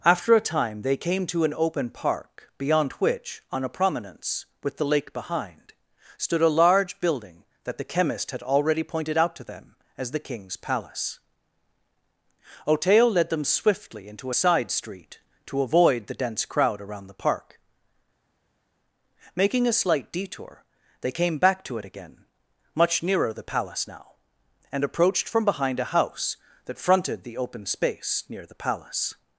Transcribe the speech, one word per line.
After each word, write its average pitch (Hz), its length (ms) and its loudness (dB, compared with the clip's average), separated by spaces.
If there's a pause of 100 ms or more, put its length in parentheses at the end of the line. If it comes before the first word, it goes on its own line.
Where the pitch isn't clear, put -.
After 180 300 4
a 220 80 8
time 113 400 -2
they 135 160 0
came 185 300 -2
to 170 160 0
an 151 120 0
open 156 360 -2
park, - 640 -4
beyond 143 360 0
which, - 580 -2
on 131 120 -2
a 131 60 -4
prominence, 123 760 -4 (160)
with 139 140 -4
the 151 80 0
lake 147 280 0
behind, 120 600 -8 (440)
stood - 240 0
a 160 140 4
large 180 440 4
building 104 440 -2 (220)
that 120 120 -6
the 135 60 -6
Chemist 147 480 -2
had 127 100 -8
already 147 400 2
pointed 160 340 -4
out 165 200 2
to - 80 -14
them - 320 -16 (240)
as 127 100 -6
the 143 100 -4
king's 101 380 -8
palace. - 600 -6 (1500)
Oteo 196 420 6
led 185 220 2
them 151 140 -2
swiftly - 640 0
into 110 240 -8
a 123 40 -4
side 147 380 2
street - 500 -10 (280)
to 139 160 0
avoid 127 420 4
the - 140 -10
dense 117 260 -4
crowd 120 340 2
around 101 280 -10
the - 140 -20
park. - 380 -2 (1800)
Making 240 320 2
a 233 40 2
slight 165 400 0
detour 175 520 -10 (380)
they 127 100 0
came 170 260 0
back 185 260 2
to 120 140 -6
it 101 80 -8
again 87 380 -16 (500)
much 165 300 2
nearer 170 280 2
the 107 120 -10
palace 104 440 -4
now - 260 -16 (600)
and 139 100 -2
approached 175 460 0
from 226 160 0
behind 135 340 0
a 123 140 -4
house - 440 0 (280)
that - 140 -8
fronted 143 460 2
the 117 120 -10
open 120 300 -6
space - 640 -4
near 95 160 -10
the - 80 -20
palace. - 600 -6 (240)